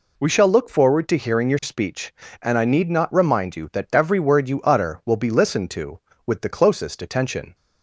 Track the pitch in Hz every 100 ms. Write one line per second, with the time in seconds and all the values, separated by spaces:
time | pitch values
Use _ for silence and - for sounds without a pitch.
0 | _ _ 156 - 202 220 - - 131 151
1 | 160 160 117 113 123 139 - - 95 -
2 | - _ - - - 117 113 143 175 165
3 | 160 175 170 113 92 80 80 101 - 143
4 | 160 196 143 143 131 135 - 127 85 78
5 | - 110 120 113 208 113 90 87 73 -
6 | _ _ - 110 - - 196 - 76 -
7 | - 127 131 - 85 _ _ _